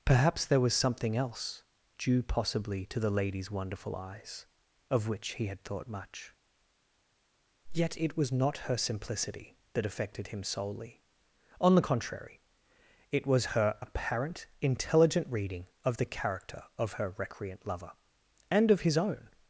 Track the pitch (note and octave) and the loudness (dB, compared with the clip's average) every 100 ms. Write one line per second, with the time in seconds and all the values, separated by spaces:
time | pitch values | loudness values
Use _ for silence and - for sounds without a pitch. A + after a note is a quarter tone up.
0 | - C3 D3 - - C#3 B2 - C3 A#2 | 6 6 6 2 2 4 4 2 0 0
1 | A#2 A2+ C3 A2 - - _ _ _ - | -2 -2 -2 -6 -10 -12 _ _ _ -4
2 | C3+ B2+ A#2+ - A2+ A2 G#2+ G2 F#2+ A#2+ | 2 2 2 0 0 -2 -2 -4 -4 -2
3 | G#2+ G2+ G2 F#2+ F#2+ G2+ F#2+ G2 - F#2 | 0 2 0 -4 -6 -6 -6 -8 -8 -8
4 | F#2+ G#2+ - - - _ _ _ _ B2+ | -8 -14 -14 -16 -18 _ _ _ _ 0
5 | G#2+ A2 - - G#2+ G2 - G2 - G#2 | 0 -4 -6 -4 -6 -6 -8 -8 -6 -10
6 | F#2 - - _ _ _ _ _ _ _ | -10 -16 -18 _ _ _ _ _ _ _
7 | _ _ _ _ _ _ - E3 E3 - | _ _ _ _ _ _ -4 0 0 0
8 | D#3+ D#3+ C3+ B2+ C3+ - - B2 - G#2+ | -2 0 0 2 0 0 -2 -2 -2 -4
9 | - G#2+ - - - _ _ - G#2 - | -4 -6 -6 -8 -16 _ _ -4 -2 -4
10 | G#2 - G2 G#2 F#2+ - G2+ G#2 A#2 - | -6 -6 -8 -8 -6 -4 -6 -6 -12 -16
11 | _ _ _ _ _ - F3+ F#3 - B2 | _ _ _ _ _ 2 6 6 4 0
12 | - - - - _ _ _ _ _ _ | -2 -10 -12 -20 _ _ _ _ _ _
13 | _ C#3 C3+ C3 - A#2 G#2+ - - - | _ -4 2 2 4 2 2 0 -8 -6
14 | - A#2 D3 F3 - _ C#3+ B2+ - D#3+ | -4 -2 -4 -8 -16 _ 0 0 4 6
15 | D#3+ F3 D#3+ A#2 G2 F2+ F2 _ C3 A#2 | 6 4 -2 -4 -4 -6 -10 _ -2 0
16 | B2+ - G#2+ F#2 - - - - A2 - | -2 -2 -4 -4 -8 -16 -14 -4 -4 -2
17 | G2+ G2+ F#2+ - G2+ F#2 G#2 F2 E2+ - | -6 -4 -10 -6 -10 -8 -6 -6 -8 -18
18 | _ _ _ _ _ G3+ A3 G3+ E3+ D3+ | _ _ _ _ _ 2 6 4 4 2
19 | G#3 - - _ | 0 -4 -12 _